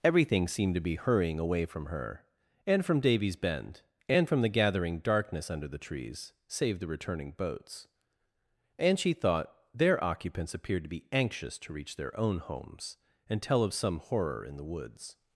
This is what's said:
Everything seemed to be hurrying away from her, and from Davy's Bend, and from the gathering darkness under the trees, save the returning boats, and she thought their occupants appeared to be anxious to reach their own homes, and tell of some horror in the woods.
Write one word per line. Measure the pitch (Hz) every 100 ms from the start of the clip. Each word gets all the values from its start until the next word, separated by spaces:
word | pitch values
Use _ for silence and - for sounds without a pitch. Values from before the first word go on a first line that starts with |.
Everything | 165 170 151 98 87
seemed | - 98
to | 87
be | 85
hurrying | 78 - 113 82 80
away | 82 87 82
from | 82 73
her, | 78 57 - _ _ _ _
and | - 196
from | 180 151
Davy's | 131 117 101
Bend, | 87 90 76 52 90 _ _ -
and | 180 165
from | 143
the | 113
gathering | 110 104 95 85 82
darkness | 113 107 104 82 -
under | 78 73
the | 71
trees, | - 73 58 - - _ _
save | - 127 92
the | 87
returning | 78 - 85 71
boats, | 71 90 60 - - - _ _ _ _ _ _ _ _ -
and | 170 190
she | 185
thought | 160 101 82 - _ _
their | 117 170 185
occupants | 87 82 87 92 80
appeared | - - 92
to | 78
be | 80 _
anxious | 131 123 - 67 -
to | -
reach | 76 73 -
their | 69 -
own | 110 90
homes, | - 65 - - - - _ _ _
and | 107
tell | - 131
of | 104
some | - 107 82
horror | - 117 80 57
in | 57 71
the |
woods. | 76 82 58 55 - - _